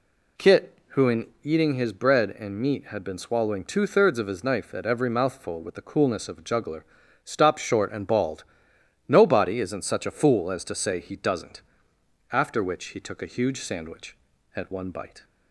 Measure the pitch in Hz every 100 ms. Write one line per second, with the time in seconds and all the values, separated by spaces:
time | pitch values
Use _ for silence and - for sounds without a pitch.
0 | _ _ _ - 190 180 - _ _ -
1 | 131 113 104 _ 143 160 156 127 120 98
2 | 127 135 101 98 104 101 135 135 - 104
3 | 92 90 - 117 107 101 90 202 208 202
4 | 196 117 101 92 131 127 - 98 98 120
5 | 127 117 131 - - 82 82 - - 156
6 | 139 104 - 82 82 117 82 80 _ _
7 | _ _ - - 151 151 - 113 98 107
8 | 98 110 82 78 - _ _ _ _ _
9 | - 147 214 110 90 120 92 101 - 104
10 | 101 - 151 113 85 90 - 101 107 90
11 | - 98 110 90 - - _ _ _ _
12 | _ _ _ 123 147 120 92 87 - 95
13 | - 95 90 - 127 131 - 90 80 82
14 | - _ _ _ _ - - 95 92 87
15 | - - _ _ _